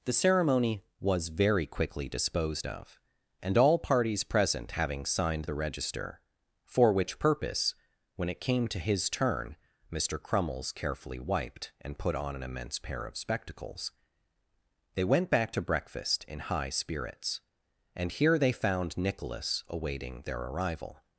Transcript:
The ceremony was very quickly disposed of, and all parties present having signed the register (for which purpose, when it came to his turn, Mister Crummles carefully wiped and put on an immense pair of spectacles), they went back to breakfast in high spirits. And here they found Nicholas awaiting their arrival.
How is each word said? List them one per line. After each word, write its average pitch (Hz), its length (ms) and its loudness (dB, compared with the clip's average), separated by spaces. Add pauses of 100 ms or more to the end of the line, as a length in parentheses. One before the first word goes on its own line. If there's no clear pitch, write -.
The 123 80 0
ceremony 131 680 4 (180)
was 92 280 2
very 92 400 4
quickly 73 420 -2
disposed 78 580 -2
of, 52 360 -10 (400)
and 98 160 2
all 147 200 8
parties 117 460 2
present 92 480 2
having 71 340 -2
signed 80 400 0
the 76 120 -4
register 69 680 -6 (440)
(for 120 280 6
which 95 240 0
purpose, - 560 0 (420)
when 87 140 -2
it 90 100 -6
came 127 280 0
to 87 200 -4
his 101 220 0
turn, 71 480 -2 (320)
Mister 80 300 -2
Crummles 76 520 -2
carefully 65 480 -6
wiped 71 600 -4
and 71 160 -8
put 85 180 0
on 69 200 -4
an 65 80 -8
immense 64 340 -8
pair 60 280 -6
of 55 120 -10
spectacles), - 760 -8 (1000)
they 92 120 0
went 160 260 2
back 113 240 0
to - 80 -2
breakfast - 640 -4
in 76 160 -10
high 71 300 -2
spirits. - 680 -6 (560)
And 90 160 -2
here 160 260 2
they 135 140 4
found 92 460 -2
Nicholas 73 720 -4
awaiting 69 540 -4
their 62 180 -4
arrival. 76 640 -4 (140)